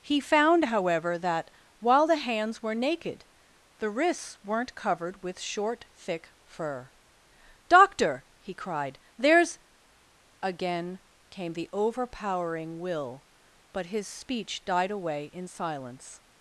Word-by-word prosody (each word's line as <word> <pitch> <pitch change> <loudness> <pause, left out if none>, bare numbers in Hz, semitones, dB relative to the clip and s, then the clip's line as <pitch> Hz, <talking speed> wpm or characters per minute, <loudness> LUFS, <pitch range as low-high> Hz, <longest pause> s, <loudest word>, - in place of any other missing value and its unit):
He 290 0 +1
found, 310 +3 +6
however, 175 - +1
that, 170 -3 -2 0.3
while 260 +7 +6
the 330 0 +4
hands 225 -5 -2
were 220 -1 -3
naked, 295 +8 -3 0.5
the 215 - -2
wrists 305 +9 -2
weren't 225 +5 -3
covered 175 +3 -3
with 180 0 -8
short 225 +2 -4
thick 170 -3 -8 0.2
fur. 135 -5 -9 0.8
"Doctor!" 390 +3 +7
he 190 - -12
cried, 145 -7 -6 0.2
"there's" 325 +6 +6 0.8
Again 180 -1 -4 0.3
came 175 -4 -8
the 165 0 -7
overpowering 190 -7 -3
will 150 -7 -6 0.5
but 190 -3 -5
his 205 0 -5
speech 225 -8 -7
died 180 -1 +1
away 165 -8 -5
in 180 +4 -12
silence. 145 -9 -9
190 Hz, 120 wpm, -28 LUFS, 170-240 Hz, 0.8 s, Doctor